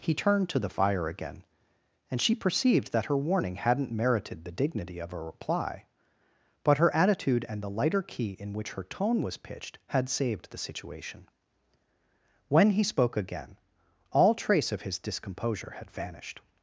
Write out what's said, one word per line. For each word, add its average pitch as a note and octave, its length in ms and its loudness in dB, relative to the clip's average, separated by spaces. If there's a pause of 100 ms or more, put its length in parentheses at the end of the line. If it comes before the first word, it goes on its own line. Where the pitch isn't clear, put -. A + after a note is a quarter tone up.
He D#3 140 0
turned G3+ 360 2
to B2+ 120 0
the F#2+ 80 -2
fire F#2+ 400 2
again, E2 340 -8 (680)
and B2+ 120 -2
she - 120 2
perceived F#3+ 600 2
that A2+ 140 2
her C#3+ 100 2
warning C#3 400 0
hadn't B2 340 0
merited A2 540 0
the F2+ 60 -6
dignity F2 480 -2
of E2+ 140 -6
a F2 60 -6
reply, F2+ 680 -4 (760)
but C#3+ 140 6
her D#3 180 4
attitude D#3 540 4
and G#2 120 -4
the G2+ 80 -4
lighter C#3 320 0
key G#2 380 -4
in G2+ 140 -6
which G#2+ 200 -6
her F#2+ 120 -8
tone A3 360 -2
was G2 160 -4
pitched - 400 -12 (100)
had - 220 0
saved A#2+ 420 -2
the - 60 -12
situation. - 680 -10 (1200)
When F#3 240 6
he G3+ 120 2
spoke B2+ 340 2
again, F2+ 400 -6 (540)
all F#3 240 6
trace G3 360 2
of G2 120 -4
his F#2+ 160 -6
discomposure - 760 -6
had - 140 -14
vanished. - 480 -10 (240)